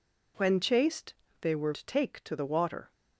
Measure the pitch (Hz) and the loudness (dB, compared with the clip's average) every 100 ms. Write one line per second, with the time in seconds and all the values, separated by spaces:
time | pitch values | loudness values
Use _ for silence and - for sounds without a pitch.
0 | _ _ _ - 190 190 - 240 311 - | _ _ _ -2 2 2 4 4 4 -2
1 | - _ _ _ 165 156 151 147 - 277 | -14 _ _ _ -2 0 -2 -4 -2 -2
2 | 262 - - 151 139 156 170 - - _ | -2 -6 -8 -6 -2 0 0 -4 -12 _
3 | _ | _